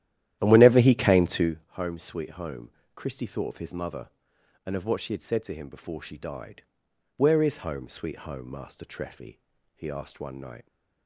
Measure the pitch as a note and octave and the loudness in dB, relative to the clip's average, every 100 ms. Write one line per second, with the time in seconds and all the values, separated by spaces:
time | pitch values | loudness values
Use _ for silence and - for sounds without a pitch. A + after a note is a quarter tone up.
0 | _ _ _ _ G#2+ A2+ A#2+ B2 B2 A#2+ | _ _ _ _ 6 10 10 10 6 4
1 | - F#2 E2+ - E2+ D#2+ _ - F2+ E2+ | 6 4 4 0 -2 -2 _ -8 -8 -8
2 | - F2 D#2 - E2 B1+ A#1 _ _ - | -10 -8 -10 -10 -10 -10 -16 _ _ -12
3 | C#3 - A2+ A2+ D2+ - E2 F2 F2 C#2+ | -10 -8 -8 -6 -8 -8 -10 -6 -6 -8
4 | - _ _ _ _ _ - F#2+ G2 G#2+ | -14 _ _ _ _ _ -8 -6 -2 -2
5 | - G2+ - A2+ - D#2 C#2+ C#2 - D#2 | -2 -8 -4 -4 -4 -12 -12 -14 -10 -10
6 | - D2+ D#2+ C2+ G#1+ - _ _ _ _ | -12 -12 -12 -12 -14 -20 _ _ _ _
7 | _ - C#3+ D#3+ D3+ - E2 C#2+ B1 - | _ 0 2 4 0 -2 -8 -8 -10 -10
8 | E2 D2 D#2+ C#2 B1 C#2 A#1+ - - - | -10 -10 -12 -12 -12 -14 -14 -16 -14 -10
9 | C#2 - A1+ - _ _ _ _ D2+ C#2+ | -12 -12 -18 -18 _ _ _ _ -10 -8
10 | C#2 - C#2+ C2+ C2+ A#1 _ _ _ _ | -10 -12 -12 -12 -14 -18 _ _ _ _